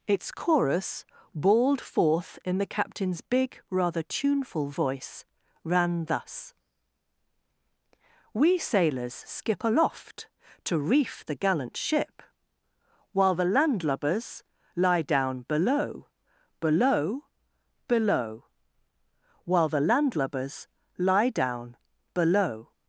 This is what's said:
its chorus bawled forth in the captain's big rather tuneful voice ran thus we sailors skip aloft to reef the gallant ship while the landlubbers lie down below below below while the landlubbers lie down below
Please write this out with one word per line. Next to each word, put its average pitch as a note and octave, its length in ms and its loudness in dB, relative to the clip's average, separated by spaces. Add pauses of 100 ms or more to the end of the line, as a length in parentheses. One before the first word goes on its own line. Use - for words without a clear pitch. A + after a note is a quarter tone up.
its - 240 -2
chorus F#3+ 720 0 (300)
bawled A#3 440 2
forth E3+ 640 0
in F#3 140 -2
the G3 80 0
captain's F#3 560 -4
big B3+ 480 -2
rather F3 320 0
tuneful C4 680 -2
voice C#3 580 -6 (380)
ran F3 420 0
thus - 500 -6 (1800)
we E4 240 4
sailors C#3+ 560 0
skip - 500 -6
aloft - 640 -2 (360)
to E3 160 -2
reef A3 440 0
the C#3+ 120 -6
gallant E3 420 -2
ship - 460 -4 (880)
while F#3+ 240 2
the F3 100 0
landlubbers F#3 960 0 (360)
lie F3+ 240 2
down C3 400 0
below D#3+ 680 -2 (540)
below F#3 680 0 (640)
below D#3+ 560 0 (1000)
while E3+ 240 2
the C#3+ 140 0
landlubbers D3+ 880 0 (280)
lie F#3+ 340 2
down B2 460 -4 (380)
below E3 580 0 (160)